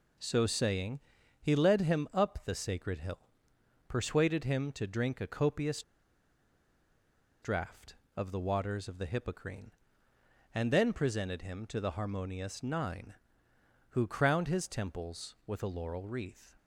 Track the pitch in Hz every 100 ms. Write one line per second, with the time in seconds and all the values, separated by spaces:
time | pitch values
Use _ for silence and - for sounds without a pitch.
0 | _ _ - 123 113 - 113 95 95 135
1 | _ _ _ _ - 147 170 208 165 160
2 | 147 190 202 - - 92 - 90 - 85
3 | 87 87 _ _ _ _ _ _ _ 123
4 | - 151 160 160 127 135 143 - 101 110
5 | 127 131 95 - 147 - 147 147 - _
6 | _ _ _ _ _ _ _ _ _ _
7 | _ _ _ _ - 95 90 - - -
8 | _ - 98 95 92 98 98 101 95 90
9 | 90 120 - - 95 95 104 _ _ _
10 | _ _ _ _ _ 113 117 151 233 -
11 | 139 107 92 90 98 92 113 113 98 104
12 | 104 98 95 92 98 - 123 160 113 90
13 | 98 - _ _ _ _ _ _ _ 127
14 | 113 - 143 160 151 185 - - 98 87
15 | 85 82 - - - 101 101 87 82 87
16 | 101 123 92 - - _